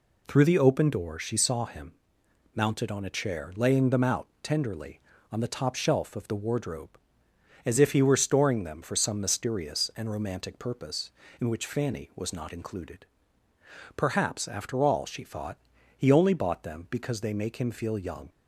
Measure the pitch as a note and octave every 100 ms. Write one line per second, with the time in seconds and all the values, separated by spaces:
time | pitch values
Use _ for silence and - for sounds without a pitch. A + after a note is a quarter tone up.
0 | _ _ - C#3 D3 F3 C3+ C3+ D3+ A#2+
1 | E2+ D#2+ - A2 - A#2+ A#2 - C#2+ _
2 | _ _ _ _ _ - A2 G#2+ A2+ G2+
3 | G2 - G#2+ E2 D2 F#2+ B2 C3+ C3 B2+
4 | B2+ G#2 - _ - D3+ A#2+ E2 D2 -
5 | _ _ _ A2 A#2 - B2+ - - B2+
6 | E2 G#2+ - G#2 G#2+ A#2+ G2 D#2+ - _
7 | _ _ _ _ _ - - A#2 C#3+ C#3+
8 | C3+ B2+ - C#3 C#3+ A#2 E2+ D#2 - G#2
9 | - G#2 G2 - A#2+ G#2+ D#2 - - -
10 | A2+ G#2+ G#2 F#2 - - B2 B2 D2+ -
11 | - _ - - A#2+ A2 - D3 C#3+ D#2+
12 | C#2 - F#2 F2+ D#2 F2 - G2 D#2+ -
13 | - _ _ _ _ _ - - - -
14 | C#3+ G3+ B2 - - G#2 - B2+ C#3+ F2
15 | C2+ - - - D2 - _ _ _ _
16 | C3 C#3+ F#3+ F3 F#2 E2+ - D#2 F2 B2
17 | - A2 A2 G#2 A2 - B2 - A2+ A2
18 | F2+ D2 C#2 _